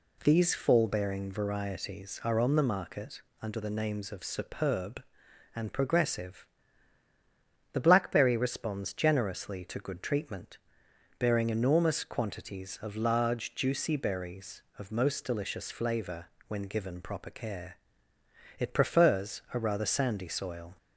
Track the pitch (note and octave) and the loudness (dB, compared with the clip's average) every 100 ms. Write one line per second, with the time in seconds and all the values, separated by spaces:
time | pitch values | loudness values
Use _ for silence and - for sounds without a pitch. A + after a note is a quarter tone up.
0 | _ _ - E3 E3+ - - A#2+ A2+ G#2+ | _ _ 4 6 4 2 6 6 6 2
1 | G2+ G2 G2 F#2 G2+ G#2 G2+ F#2+ - F#2+ | 0 -2 -4 -2 0 0 -2 -4 -6 -10
2 | G2 - A#2 A2+ B2 D3+ C3+ G2 F2 - | -10 -6 0 2 4 4 4 0 -4 -8
3 | G#2+ - _ _ A2 G#2+ G#2 G#2+ G#2+ G#2 | -8 -12 _ _ -6 -4 -2 -2 -2 -2
4 | G2 G2 - - - - D3+ G#2 F#2 B2 | -6 -8 -6 -6 -6 -2 0 0 -4 -10
5 | - _ - - - - A2 - C3+ E3+ | -16 _ -20 -20 -12 -8 -4 -2 2 2
6 | D#3 - F#2 - - _ _ _ _ _ | 2 -4 -8 -12 -20 _ _ _ _ _
7 | _ _ _ _ _ _ _ C3+ D#3 F#3 | _ _ _ _ _ _ _ 2 6 6
8 | - D#3+ C3 A#2 A#2+ - A2 G2 G2 - | 6 4 4 4 -2 -2 -6 -4 -6 0
9 | D#3 D3 G#2 F#2 - F#2+ F2+ G2+ - F#2 | 2 4 0 -4 -8 -8 -8 -8 -8 -8
10 | - D3 - F#2+ G2 - _ _ _ _ | -2 -2 -2 -10 -10 -20 _ _ _ _
11 | _ _ B2 A#2 A2+ A2+ B2 D#3+ E3 - | _ _ 2 4 2 2 4 4 4 0
12 | - - A2 - - F#2+ F#2+ - A2 G#2 | -4 -2 -2 -4 -10 -10 -10 -8 -6 -2
13 | A#2 A#2 A#2 A#2+ - - C3 C3+ - D3 | 2 2 2 0 -6 -2 -2 -2 -2 0
14 | A2+ F#2 F2+ F#2+ - - _ - G2+ A2 | 0 -2 -4 -10 -14 -18 _ -14 -4 0
15 | C3+ - - A2 G2 F#2 - - A#2 A#2 | 0 0 -4 -2 -2 -6 -8 -4 -2 -2
16 | F#2+ E2+ E2+ _ _ G#2 G2 G#2+ F#2 F2+ | -4 -8 -10 _ _ -6 -2 -4 -4 -8
17 | - G2 F#2 - A2 F#2+ E2+ - _ _ | -8 -8 -8 -8 -6 -6 -8 -14 _ _
18 | _ _ _ _ - - B2+ - C3+ - | _ _ _ _ -20 -6 -2 2 4 6
19 | E3+ F#2+ G2+ - _ B2 A2 G#2 G#2 - | 6 6 -2 -10 _ -2 0 0 0 0
20 | C3 G2+ F2+ - F#2 F2 E2+ F2+ _ | 0 -2 -6 -6 -6 -6 -10 -16 _